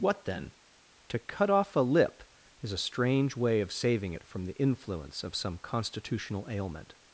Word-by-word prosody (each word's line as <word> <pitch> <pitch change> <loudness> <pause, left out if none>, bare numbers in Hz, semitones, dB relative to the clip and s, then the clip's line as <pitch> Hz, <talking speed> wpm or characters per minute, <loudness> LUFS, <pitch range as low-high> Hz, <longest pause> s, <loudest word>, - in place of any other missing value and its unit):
What - - +2
then? - - -6 0.6
to - - -2
cut 205 -1 +1
off 200 0 +4
a 145 - +7
lip 135 +6 +4 0.4
is - - -4
a 95 - -4
strange 130 +6 +2
way 115 -3 +4
of 95 -2 -4
saving 110 -8 +1
it 80 - -9
from 95 - -8
the 95 - -7
influence 100 - -2
of - - -8
some 85 - -2
constitutional 110 0 -4
ailment. 95 -8 -7
115 Hz, 175 wpm, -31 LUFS, 95-135 Hz, 0.6 s, a